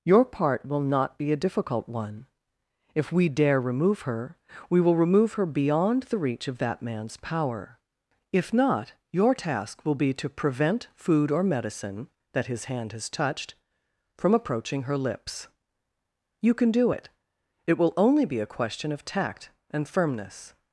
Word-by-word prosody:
Your 205 Hz, +9 st, +8 dB
part 155 Hz, -, -1 dB
will 145 Hz, +2 st, -1 dB
not 140 Hz, -1 st, 0 dB
be 150 Hz, 0 st, -2 dB
a 150 Hz, -2 st, 0 dB
difficult 185 Hz, -, -1 dB
one. 110 Hz, 0 st, -8 dB, 0.7 s
If 155 Hz, -1 st, -1 dB
we 175 Hz, 0 st, +4 dB
dare 140 Hz, -1 st, +4 dB
remove 145 Hz, +12 st, +1 dB
her, 125 Hz, +4 st, -6 dB, 0.3 s
we 180 Hz, 0 st, +6 dB
will 175 Hz, -1 st, +5 dB
remove 195 Hz, +7 st, +5 dB
her 205 Hz, -3 st, 0 dB
beyond 160 Hz, -, +2 dB
the 245 Hz, -3 st, -2 dB
reach 130 Hz, -, -3 dB
of 135 Hz, -3 st, -5 dB
that 120 Hz, -1 st, -3 dB
man's 110 Hz, -2 st, -8 dB
power. 135 Hz, -, -5 dB, 0.5 s
If 185 Hz, +4 st, +1 dB
not, 255 Hz, +2 st, +2 dB, 0.2 s
your 215 Hz, +9 st, +4 dB
task 155 Hz, -, -5 dB
will 150 Hz, -1 st, +2 dB
be 135 Hz, -1 st, +1 dB
to 145 Hz, +2 st, -5 dB
prevent 150 Hz, -, 0 dB
food 150 Hz, -4 st, +2 dB
or 160 Hz, +5 st, +2 dB
medicine, 110 Hz, -, -3 dB, 0.2 s
that 130 Hz, -4 st, -1 dB
his 120 Hz, -4 st, -6 dB
hand 120 Hz, -4 st, -6 dB
has 110 Hz, -1 st, -6 dB
touched, -, -, -3 dB, 0.6 s
from 180 Hz, -, +3 dB
approaching 140 Hz, -, 0 dB
her 145 Hz, +3 st, -2 dB
lips. 130 Hz, -3 st, -5 dB, 0.9 s
You 235 Hz, +2 st, +5 dB
can 235 Hz, -1 st, +3 dB
do 240 Hz, +1 st, +4 dB
it. -, -, -4 dB, 0.6 s
It 165 Hz, 0 st, +4 dB
will 170 Hz, -1 st, +3 dB
only 260 Hz, +9 st, +6 dB
be 125 Hz, -, -4 dB
a 105 Hz, -, -3 dB
question 125 Hz, +6 st, -4 dB
of 145 Hz, 0 st, -9 dB
tact 195 Hz, -2 st, -4 dB, 0.2 s
and 150 Hz, -1 st, -3 dB
firmness. 130 Hz, -, -3 dB
150 Hz, 170 wpm, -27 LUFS, 125-185 Hz, 0.9 s, Your